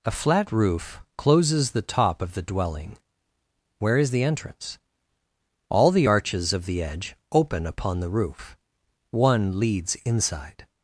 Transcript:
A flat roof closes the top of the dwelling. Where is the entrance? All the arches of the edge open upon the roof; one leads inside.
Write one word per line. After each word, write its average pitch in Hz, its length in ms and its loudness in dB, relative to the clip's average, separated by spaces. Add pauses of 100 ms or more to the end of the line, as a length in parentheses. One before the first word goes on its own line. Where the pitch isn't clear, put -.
A - 80 -2
flat 190 400 0
roof 101 500 0 (140)
closes 151 560 2
the 113 120 -2
top 95 400 0
of 90 100 -8
the 95 80 -4
dwelling. 87 560 -6 (800)
Where 110 220 0
is 147 100 2
the 123 140 0
entrance? - 560 -6 (920)
All 131 220 4
the 185 160 4
arches 98 480 2
of 90 100 -4
the 90 180 -4
edge 78 340 -8 (160)
open 143 340 0
upon 90 340 -4
the 87 80 -4
roof; 95 480 -4 (540)
one 113 500 2
leads 101 360 -2 (100)
inside. 90 600 -4 (180)